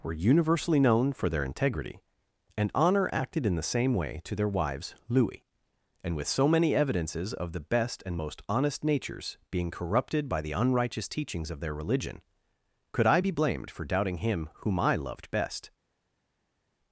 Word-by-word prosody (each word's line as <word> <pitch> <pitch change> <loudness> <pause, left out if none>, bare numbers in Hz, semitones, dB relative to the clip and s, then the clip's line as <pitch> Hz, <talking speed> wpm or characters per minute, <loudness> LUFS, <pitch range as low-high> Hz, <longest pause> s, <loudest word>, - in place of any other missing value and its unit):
were 80 - -4
universally 155 - +4
known 130 +1 +5
for - - -1
their 75 -2 -1
integrity 65 -1 -3 0.6
and 105 -1 +1
honor 185 +6 +4
acted 160 -9 -2
in 95 -4 +2
the 80 - -3
same 125 +7 +2
way 80 - -3
to 105 - -6
their 105 0 +1
wives; 85 -9 -3
louis 120 -3 +2 0.6
and 85 -2 -3
with 75 -1 -4
so 135 +1 +4
many 165 +1 +4
evidences 90 - 0
of 85 -2 -6
the 90 - -4
best 115 +10 -1
and 90 -2 -4
most 80 -2 -6
honest 135 +8 0
natures 150 -3 -2
being 90 -1 -2
corrupted 125 - -1
by 80 - -1
the 75 0 -6
unrighteous 120 +2 +1
teachings 90 - -5
of 80 -4 -8
their 75 -2 -4
religion, 75 +1 -3 0.7
could - - +2
I 175 - +7
be 190 +2 +1
blamed 155 -6 -1
for - - -8
doubting 95 -2 -1
him 100 -8 -2
whom 95 -5 -1
I - - +4
loved - - -7
best - - -3
105 Hz, 175 wpm, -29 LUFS, 85-140 Hz, 0.7 s, I